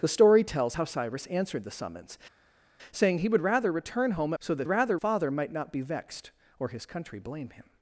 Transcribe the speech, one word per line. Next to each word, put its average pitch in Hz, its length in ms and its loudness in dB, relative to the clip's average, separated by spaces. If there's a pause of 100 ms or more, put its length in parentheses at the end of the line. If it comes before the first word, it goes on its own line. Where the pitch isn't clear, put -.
The 160 60 0
story 214 360 8
tells 131 320 -2
how 160 120 -2
Cyrus 123 420 -6
answered 180 380 -4
the 101 60 -10
summons, 85 460 -12 (760)
saying 185 280 2
he 190 80 0
would 220 140 4
rather 208 300 2
return 240 400 -2
home 160 260 -2
so - 160 -4
that 139 140 -4
rather 214 300 2
father 190 360 0
might 143 200 -2
not 151 220 -6
be 139 80 -4
vexed - 500 -10 (280)
or 127 100 -4
his 113 180 -10
country 165 320 -10
blame 123 320 -10
him. - 140 -20 (160)